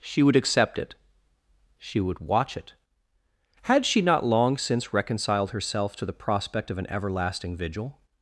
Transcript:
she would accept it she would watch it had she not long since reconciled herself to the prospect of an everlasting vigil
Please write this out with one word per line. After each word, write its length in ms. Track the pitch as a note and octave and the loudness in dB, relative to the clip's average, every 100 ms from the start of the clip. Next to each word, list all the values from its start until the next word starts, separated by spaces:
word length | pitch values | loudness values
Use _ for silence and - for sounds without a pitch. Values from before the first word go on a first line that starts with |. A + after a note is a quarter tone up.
she 220 | - - | -4 4
would 120 | C#3+ | 6
accept 420 | C3 - - A2 - | 6 4 2 0 -2
it 180 | - - _ _ _ _ _ _ _ _ | -10 -14 _ _ _ _ _ _ _ _
she 220 | - A2+ | -6 -2
would 200 | F#2 F2+ | -2 -4
watch 380 | D#2 G#2+ C3+ - | 0 0 0 -8
it 160 | - _ _ _ _ _ _ _ _ _ | -14 _ _ _ _ _ _ _ _ _
had 220 | - C#4 | 2 2
she 160 | B3+ A3+ | 4 2
not 240 | F3+ E3 | 4 2
long 320 | A#2+ A2+ B2 C3+ | 4 4 4 0
since 360 | - A#2+ - | 0 -2 0
reconciled 580 | G2+ - A2+ - G2+ G2 | -2 0 -4 0 0 0
herself 440 | G#2+ - G#2+ G2+ - | -4 -4 -4 -4 -4
to 80 | |
the 80 | F#2+ | -8
prospect 580 | - - G2+ - A2 - | -6 -2 -2 -2 -6 -4
of 80 | F#2 | -6
an 120 | F#2 | -4
everlasting 680 | G2+ G2 F#2 F2+ - F2 F2 | -4 -4 -2 -2 -4 -8 -6
vigil 440 | E2+ F#2 B2 - _ _ | -6 -6 -10 -12 _ _